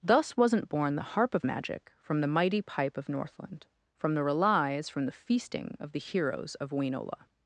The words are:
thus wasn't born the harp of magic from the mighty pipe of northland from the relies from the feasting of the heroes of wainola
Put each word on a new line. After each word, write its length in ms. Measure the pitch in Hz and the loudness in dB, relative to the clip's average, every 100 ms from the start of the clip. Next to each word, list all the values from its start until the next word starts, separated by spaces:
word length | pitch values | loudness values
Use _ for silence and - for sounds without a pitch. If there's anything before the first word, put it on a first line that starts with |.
thus 320 | 175 254 311 | 6 6 6
wasn't 340 | - 240 226 - | 2 4 4 0
born 260 | 147 143 | 0 0
the 60 | 143 | 0
harp 340 | - - 254 | -2 0 2
of 100 | 175 | 2
magic 500 | 127 123 - - - _ | 0 -4 -6 -10 -12 _
from 200 | - 151 | -2 0
the 60 | 143 | 2
mighty 340 | 156 185 208 | 2 2 0
pipe 360 | - - 139 - | -2 -2 -2 -2
of 120 | 139 | -6
northland 580 | 139 147 - - 170 - _ _ _ | -4 -6 -10 -14 -16 -18 _ _ _
from 180 | 156 | 0
the 80 | 156 | 2
relies 680 | 143 151 202 196 143 143 151 | 0 2 4 4 2 -2 -4
from 180 | 147 131 | -4 -4
the 40 | |
feasting 640 | - - 240 - 76 - - | -6 -2 -2 -2 -8 -8 -10
of 140 | 151 | -8
the 60 | 147 | -8
heroes 560 | - 190 143 69 - | -4 -2 0 -2 -8
of 160 | - 139 | -8 -4
wainola 560 | 139 135 131 - - - _ | -2 -2 -4 -6 -10 -16 _